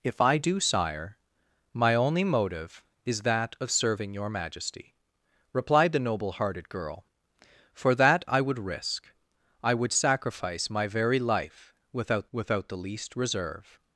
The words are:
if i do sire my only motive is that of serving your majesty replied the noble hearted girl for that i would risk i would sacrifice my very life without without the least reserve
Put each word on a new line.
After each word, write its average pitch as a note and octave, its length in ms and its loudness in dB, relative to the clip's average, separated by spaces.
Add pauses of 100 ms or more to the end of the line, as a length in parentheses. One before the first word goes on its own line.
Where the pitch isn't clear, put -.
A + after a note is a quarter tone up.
if - 160 -2
i C3 200 6
do F3+ 200 0
sire E2 600 -2 (540)
my A#2 200 4
only D3 300 2
motive G2 580 -2 (240)
is A2+ 160 -2
that A2+ 380 0
of C3 100 -6
serving G#2 460 0
your G2+ 160 -6
majesty - 640 -10 (580)
replied D3+ 380 4
the D3+ 80 0
noble G#2+ 320 -2
hearted F2+ 380 -4
girl D#2+ 360 -8 (680)
for - 220 2
that C3+ 340 6
i C3 140 2
would C3+ 160 -2
risk - 560 -8 (480)
i A#2+ 140 2
would A#2 180 -2
sacrifice A2+ 800 0
my G#2+ 160 -2
very A2+ 320 2
life G#2+ 560 -2 (180)
without A2+ 400 -2
without G#2+ 380 -2
the F#2 80 -6
least F#2+ 380 -8
reserve G2 640 -4 (160)